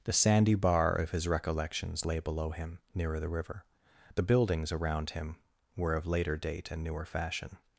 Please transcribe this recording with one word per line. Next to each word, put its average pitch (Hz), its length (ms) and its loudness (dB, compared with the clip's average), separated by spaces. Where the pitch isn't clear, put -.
The 110 100 -2
Sandy 107 420 6
Bar 87 400 4
of 82 160 0
his 85 160 -2
recollections 80 760 -2
lay 82 160 -2
below 80 320 -4
him, 82 280 -8
nearer 80 260 -2
the 78 80 -4
river; - 380 -6
the 92 80 2
buildings 90 480 4
around 78 400 -2
him 80 240 -8
were 85 180 0
of 80 140 -2
later 85 280 0
date 80 360 -6
and 80 120 -6
newer 80 220 -6
fashion. - 540 -8